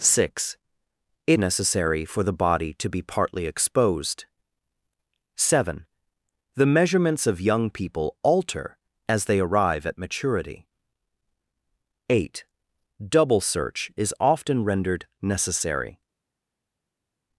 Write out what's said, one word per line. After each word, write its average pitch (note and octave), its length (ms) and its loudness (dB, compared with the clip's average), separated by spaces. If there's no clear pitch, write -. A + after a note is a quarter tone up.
Six. - 540 0
It D#3+ 120 6
necessary F2 640 0
for G#2 180 -4
the F#2 140 0
body E2+ 380 0
to - 160 -8
be F2+ 120 -4
partly F2+ 440 -4
exposed. E2+ 800 -2
Seven. F2+ 480 0
The C3+ 100 4
measurements D#3+ 600 2
of F#2+ 140 0
young G#2+ 300 2
people E2 520 -6
alter - 560 0
as A2 160 0
they G2+ 160 2
arrive F2 460 2
at - 120 -6
maturity.. F#2 680 -6
Eight. A2 340 0
Double A#2+ 400 2
search - 560 -4
is G#2 240 -2
often C3 460 0
rendered F#2 400 -2
necessary. E2+ 800 -4